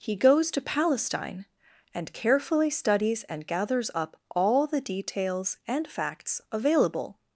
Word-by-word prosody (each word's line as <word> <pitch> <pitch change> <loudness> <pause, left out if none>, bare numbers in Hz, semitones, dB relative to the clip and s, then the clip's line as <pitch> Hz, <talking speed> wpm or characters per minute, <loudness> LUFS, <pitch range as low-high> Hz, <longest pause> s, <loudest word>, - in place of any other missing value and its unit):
He 215 -3 -3
goes 280 - +6
to 280 - -2
Palestine, 270 - -1 0.5
and 175 -2 -7
carefully 285 +6 +2
studies 220 -5 +1
and 155 -1 -9
gathers 210 +8 -1
up 160 -1 -4
all 215 +11 +3
the 295 -2 -2
details 190 -4 -3
and 295 +6 -2
facts - - -4
available. 280 +9 +1
230 Hz, 130 wpm, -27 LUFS, 190-285 Hz, 0.5 s, goes